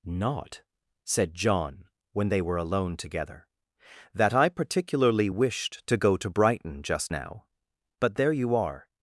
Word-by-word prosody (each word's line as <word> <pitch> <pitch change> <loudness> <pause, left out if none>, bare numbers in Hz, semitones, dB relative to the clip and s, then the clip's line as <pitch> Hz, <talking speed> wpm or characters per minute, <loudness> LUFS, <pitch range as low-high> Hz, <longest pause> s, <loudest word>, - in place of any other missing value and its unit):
"Not," 85 +1 -5 0.4
said 80 - 0
John, 90 -5 -1 0.3
when 105 0 -1
they 100 -2 +2
were 90 0 -2
alone 85 +1 -2
together, - - -8 0.7
"that 105 +1 +4
I 135 +5 +6
particularly 145 - +1
wished 110 +4 -1
to - - +4
go 100 -3 +4
to 105 - -5
Brighton 105 -8 +1
just - - -2
now, - - -8 0.5
but 100 - +1
there 140 +3 +3
you 125 -5 +1
are. 80 - -3
105 Hz, 145 wpm, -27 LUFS, 90-120 Hz, 0.7 s, I